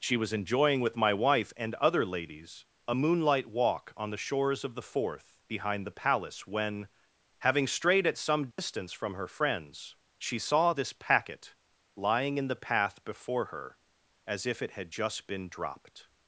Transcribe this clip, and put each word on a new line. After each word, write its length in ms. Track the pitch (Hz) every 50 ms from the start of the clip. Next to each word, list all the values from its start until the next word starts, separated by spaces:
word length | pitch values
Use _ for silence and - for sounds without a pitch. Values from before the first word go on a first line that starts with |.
She 160 | - - 127
was 160 | 117 110 101 110
enjoying 480 | 107 95 90 117 131 147 147 139 131
with 160 | 123 113 -
my 160 | 113 113 107 104
wife 400 | 101 113 135 143 123 104 - -
and 200 | - 117 113 110
other 320 | - 139 160 165 165 117
ladies 580 | 92 90 87 85 78 76 76 82 85 - - - _ _ _ _
a 80 | - 123
moonlight 540 | 131 143 160 175 170 160 147 139 135 -
walk 440 | 123 107 120 123 113 87 - _ - -
on 140 | - 110 104
the 120 | 104 101 -
shores 400 | - 139 139 139 139 139 127 -
of 100 | 127 117
the 80 | 123
Forth 600 | - - - 143 117 92 76 - - _ _ _ _ _
behind 360 | 113 95 90 104 104 101 98
the 60 | 95
palace, 560 | - - - 135 135 113 87 76 - - -
when, 400 | 101 98 107 107 107 104 104 101 - _ _ _ _ _ _ _ _ _ _
having 280 | - 131 131 143 135
strayed 400 | 127 - - - 175 190 196 180
at 100 | 165 123
some 300 | - - - 151 151 139
distance 460 | 123 - - 175 - - 107 92 87 -
from 220 | - 117 104 92
her 120 | 95 95
friends, 680 | 87 - - 151 143 117 90 76 71 71 - - - - _ _ _ _
she 220 | _ - - 123 110
saw 320 | - - 147 156 170 175
this 240 | 165 139 131 -
packet 600 | - _ - - 139 117 - - 73 - - - - _ _ _ _ _ _ _ _
lying 400 | 101 95 101 113 123 135 143 139
in 100 | 143 139
the 80 | 131 127
path 480 | - - - 123 110 101 101 - - _
before 420 | 113 98 - - - 123 123 113
her, 320 | - - 73 67 65 - _ _ _ _ _ _ _ _ _ _
as 180 | - 104 95 -
if 160 | 123 117 -
it 120 | 131 127
had 200 | - 104 92 85
just 380 | - - 107 110 - - -
been 200 | - 98 95 92
dropped. 600 | 87 - 85 85 73 67 - _ - _ - - _ _ _ _